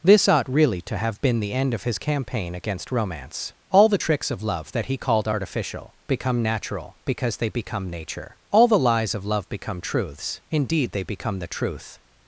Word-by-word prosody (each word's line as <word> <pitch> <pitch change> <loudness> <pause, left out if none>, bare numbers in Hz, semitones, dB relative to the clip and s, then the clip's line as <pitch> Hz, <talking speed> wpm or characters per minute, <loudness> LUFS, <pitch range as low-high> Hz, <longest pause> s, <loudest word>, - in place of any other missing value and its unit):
This 200 +3 +9
ought 130 -5 +5
really 130 - +3
to - - -5
have 115 -2 -3
been 120 -5 +2
the 105 0 -3
end 130 -1 +1
of 105 - -7
his 120 -6 -1
campaign 120 -11 -3
against 95 +3 -5
romance. 95 - -3 0.2
All 200 +2 +9
the 205 -3 +2
tricks 155 -5 0
of 105 - -4
love 85 -7 -3
that 115 -4 -2
he 135 0 -2
called 110 -5 +1
artificial 105 -3 -4
become 125 -2 0
natural; 110 -1 -3
because 120 -3 -1
they 115 - -1
become 105 -5 -5
Nature. 85 -2 -8
All 230 +4 +8
the 215 -3 +6
lies 115 - +3
of 100 -2 -6
love 105 -2 -2
become 95 -3 -6
truths; 70 -3 -3
indeed 150 - +1
they 100 - -2
become 100 -1 -5
the 85 - -7
Truth. - - -5
115 Hz, 195 wpm, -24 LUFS, 100-135 Hz, 0.2 s, This